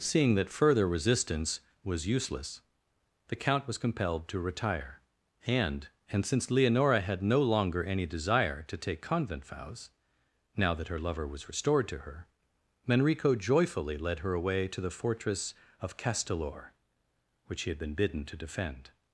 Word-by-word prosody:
Seeing 145 -9 +5
that 95 -2 +2
further 145 -10 +5
resistance 85 -3 +1 0.2
was 90 -2 -3
useless, 130 +4 -2 0.7
the - - -4
Count 140 0 +1
was 115 - -3
compelled 95 -9 -2
to 95 - -3
retire; 90 -7 -4 0.4
and 80 - 0 0.2
and 100 -1 0
since 130 -4 0
Leonora 130 -1 +5
had 95 -1 -3
no 120 +8 +4
longer 100 -8 +2
any 95 -1 -2
desire 85 - +1
to 75 - -9
take - - -5
convent - - -2
vows, - - -13 0.7
now 85 - +3
that 80 +1 -7
her 85 -3 -5
lover 80 -2 -4
was 70 0 -11
restored 145 -5 +2
to - - -7
her, 75 +4 -15 0.6
Manrico 135 +2 +4
joyfully 115 - +2
led 85 +2 -3
her 95 +1 -3
away 95 +2 0
to 95 - -7
the 90 -1 -3
fortress 110 0 -3 0.3
of - - -8
Castellor - - -3 0.8
which - - -5
he - - -4
had - - -4
been 75 -2 -6
bidden 85 -5 -1
to 75 - -12
defend. 80 -6 -7
95 Hz, 155 wpm, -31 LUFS, 85-120 Hz, 0.8 s, Seeing